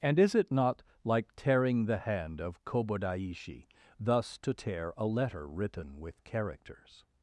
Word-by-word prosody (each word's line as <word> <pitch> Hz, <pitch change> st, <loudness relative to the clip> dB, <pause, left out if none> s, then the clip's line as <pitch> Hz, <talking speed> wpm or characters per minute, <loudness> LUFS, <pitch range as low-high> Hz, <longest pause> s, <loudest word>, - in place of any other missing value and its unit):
"And 145 Hz, -1 st, +3 dB
is 195 Hz, +2 st, +8 dB
it 215 Hz, -9 st, +4 dB
not 130 Hz, -2 st, +3 dB, 0.2 s
like 115 Hz, -1 st, +1 dB
tearing 130 Hz, -4 st, +4 dB
the 115 Hz, 0 st, +1 dB
hand 90 Hz, -9 st, -3 dB
of 85 Hz, +1 st, -8 dB
Kobodaishi, 95 Hz, -, -3 dB, 0.3 s
thus 120 Hz, -2 st, +1 dB
to -, -, -1 dB
tear 85 Hz, 0 st, -5 dB
a 110 Hz, -, -2 dB
letter 110 Hz, -, -1 dB
written 75 Hz, -4 st, -6 dB
with 85 Hz, +2 st, -13 dB
characters? 110 Hz, -4 st, -7 dB
110 Hz, 150 wpm, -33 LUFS, 90-125 Hz, 0.3 s, is